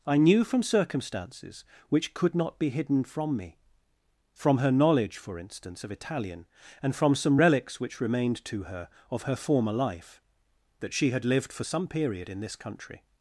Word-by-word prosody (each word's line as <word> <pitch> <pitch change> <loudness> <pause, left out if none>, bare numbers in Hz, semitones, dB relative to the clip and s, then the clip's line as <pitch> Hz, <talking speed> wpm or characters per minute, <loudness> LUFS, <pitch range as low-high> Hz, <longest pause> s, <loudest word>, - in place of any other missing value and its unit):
I 145 0 +2
knew 175 +10 +7
from 250 +2 0
circumstances 190 - -3 0.3
which 150 +1 +1
could 175 -1 0
not 170 -1 -2
be 155 - 0
hidden 140 -2 0
from 155 +1 -4
me, 85 -7 -13 0.8
from 140 -3 +3
her 135 +1 +2
knowledge, 135 -5 +4
for 100 -4 -11
instance, 90 0 -13
of - - -10
Italian, 85 -2 -8 0.3
and 135 -1 -2
from 150 -2 +4
some 140 0 +3
relics 150 -5 +4
which 125 - -7
remained 120 0 -1
to 105 -4 -7
her 90 -1 -11 0.2
of 120 -3 -5
her 135 - -2
former 125 -5 +1
life, 110 -9 -5 0.6
that - - -9
she 140 -4 +2
had 130 -1 -3
lived 130 +2 +1
for - - -7
some 165 +3 -3
period 115 - -4
in 95 +1 -10
this 110 - -8
country. - - -14
135 Hz, 180 wpm, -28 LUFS, 110-155 Hz, 0.8 s, knew